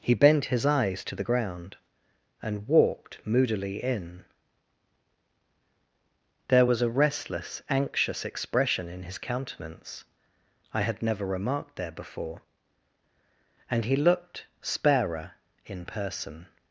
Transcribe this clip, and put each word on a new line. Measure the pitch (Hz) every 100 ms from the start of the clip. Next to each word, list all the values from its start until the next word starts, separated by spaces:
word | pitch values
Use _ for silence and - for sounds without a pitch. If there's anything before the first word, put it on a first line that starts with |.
He | -
bent | 113 147 156
his | - 123
eyes | 139 147 104 90
to | -
the | 98
ground, | 98 123 104 87 87 - _ _ _ _ _ _
and | 110 104 110
walked | 160 104 85 - -
moodily | 107 120 123 104 98 101
in. | 123 113 85 87 - _ _ _ _ _ _ _ _ _ _ _ _ _ _ _ _ _ _ _ _ _ -
There | 127
was | 123 117
a | 120
restless, | 120 147 - - 87 - - -
anxious | 135 139 - - -
expression | 101 - - 123 139 - 87
in | 90
his | 87 -
countenance, | - 123 135 - 80 82 - - - _ _ _ _ _ _
I | 110
had | 101 104
never | 113 101 95
remarked | 92 107 143 - -
there | 85
before; | 82 87 - 80 80 _ _ _ _ _ _ _ _ _ _ _ _ _
and | 120 110
he | 135
looked | 156 180 - - - _
sparer | - - 151 135 98 82 87 - _ _
in | - 92 85
person. | 110 101 - 80 80 87 _ _